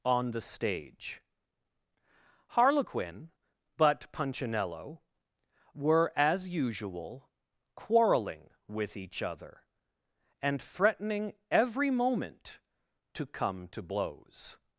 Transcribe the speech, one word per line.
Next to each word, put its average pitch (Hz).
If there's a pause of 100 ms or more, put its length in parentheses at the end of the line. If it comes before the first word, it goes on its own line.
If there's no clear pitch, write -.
On 123
the 113
stage - (1300)
Harlequin 165 (460)
but 151
Punchinello 113 (720)
were 156
as 175
usual 110 (460)
quarreling 120 (180)
with 107
each 95
other, 85 (760)
and 143
threatening 208 (180)
every 247
moment 240 (540)
to -
come 95
to 98
blows. 87 (200)